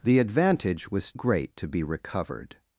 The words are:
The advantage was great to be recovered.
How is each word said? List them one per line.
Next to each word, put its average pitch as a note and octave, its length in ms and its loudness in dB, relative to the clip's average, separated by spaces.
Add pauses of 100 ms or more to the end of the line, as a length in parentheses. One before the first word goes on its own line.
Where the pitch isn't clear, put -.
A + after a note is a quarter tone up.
The B2 140 6
advantage A#2+ 720 2
was G2 240 -4
great F#2+ 440 -2
to - 100 -8
be D#2 160 -2
recovered. D#2 720 -6 (220)